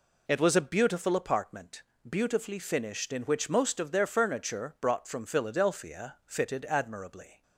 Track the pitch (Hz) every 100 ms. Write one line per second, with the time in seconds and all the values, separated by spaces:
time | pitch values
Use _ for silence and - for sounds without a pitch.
0 | _ _ - 139 165 180 143 185 233 175
1 | 190 180 - 107 - 104 90 - _ _
2 | 123 175 240 233 - 202 - 151 110 101
3 | - 131 120 147 - 190 269 - 151 180
4 | 202 233 220 123 - 107 131 - 127 120
5 | - 131 107 151 110 131 196 - 82 78
6 | 123 - _ - 123 135 135 147 117 104
7 | 92 92 - - _